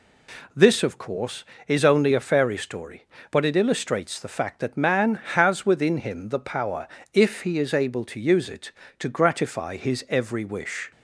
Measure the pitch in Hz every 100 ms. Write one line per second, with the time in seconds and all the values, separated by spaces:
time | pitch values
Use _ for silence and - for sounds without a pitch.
0 | _ _ - - - 139 208 - 143 -
1 | - 92 120 - - - - 143 147 147
2 | 143 135 - 143 127 101 - 95 80 -
3 | _ - - 147 151 160 226 - - 110
4 | 85 - 101 - 107 _ 123 - 156 185
5 | 220 214 - 175 175 185 202 170 151 165
6 | 110 85 101 139 - 139 113 82 - -
7 | - 185 214 - 180 165 139 147 135 123
8 | 113 110 127 185 127 82 - _ - _
9 | 139 - 135 - 156 - 85 92 131 127
10 | - 135 110 113 104 101 78 - - _